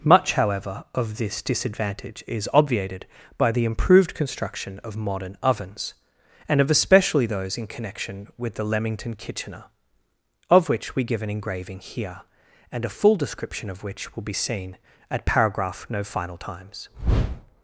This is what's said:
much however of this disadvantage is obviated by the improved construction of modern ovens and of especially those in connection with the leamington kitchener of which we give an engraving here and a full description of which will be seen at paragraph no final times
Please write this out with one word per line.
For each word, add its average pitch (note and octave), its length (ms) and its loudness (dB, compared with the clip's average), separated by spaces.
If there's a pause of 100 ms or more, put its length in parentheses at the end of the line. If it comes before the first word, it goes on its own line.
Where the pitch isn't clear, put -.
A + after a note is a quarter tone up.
much D#3+ 300 6
however G2+ 500 -2 (120)
of A2 220 -2
this - 260 -4
disadvantage - 800 -4
is A2 280 -4
obviated A2 520 2 (320)
by A#2+ 140 4
the A#2 140 2
improved F3+ 500 6
construction - 640 -6
of G#2 180 -10
modern F#2+ 460 -4
ovens G#2 500 -2 (560)
and C#3+ 100 4
of C#3 120 4
especially D#3 560 6
those F#2+ 300 -4
in A2+ 100 -8
connection G2+ 680 -8
with A#2 200 -6
the A2 80 -2
leamington A2 520 -2
kitchener - 500 -10 (840)
of F3 200 8
which - 260 -2
we C3 80 0
give A#2 180 0
an G#2+ 80 -4
engraving F#2+ 500 -6
here F#2 420 -8 (500)
and A#2+ 120 -4
a A2 60 -4
full G#3+ 260 6
description - 540 -6
of F#2+ 140 -10
which - 320 -10
will A2 80 -8
be G#2+ 100 -6
seen F#2+ 460 -6 (320)
at C3 160 -4
paragraph G#2 640 0
no G#2 140 -2
final F2 340 -6
times F#2 500 -12 (760)